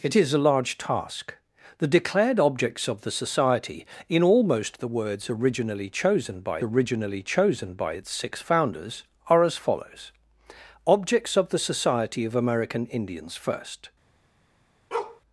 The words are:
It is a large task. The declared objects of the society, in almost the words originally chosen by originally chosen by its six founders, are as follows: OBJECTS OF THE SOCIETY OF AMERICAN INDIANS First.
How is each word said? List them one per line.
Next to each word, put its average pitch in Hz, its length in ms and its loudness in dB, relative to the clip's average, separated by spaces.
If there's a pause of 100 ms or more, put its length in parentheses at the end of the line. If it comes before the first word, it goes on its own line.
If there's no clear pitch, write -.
It 147 140 -2
is 156 180 6
a 151 60 4
large 139 400 2
task. - 560 -6 (420)
The 160 100 -2
declared 202 520 2
objects 131 480 0
of 110 140 -6
the 110 100 -6
society, 120 760 0 (240)
in 170 140 4
almost 175 560 4
the 127 80 -6
words 107 420 -4
originally 110 640 -2
chosen 147 500 0
by 87 200 -4
originally 110 640 0
chosen 127 500 0
by 87 200 -4
its 95 180 -12
six - 280 -8
founders, 117 600 0 (260)
are 170 140 6
as 170 140 0
follows: - 560 -6 (720)
OBJECTS 208 500 2
OF 185 120 2
THE 175 100 -2
SOCIETY 123 680 -2
OF 113 120 -4
AMERICAN 120 500 0
INDIANS 92 500 -8
First. - 540 -8 (1400)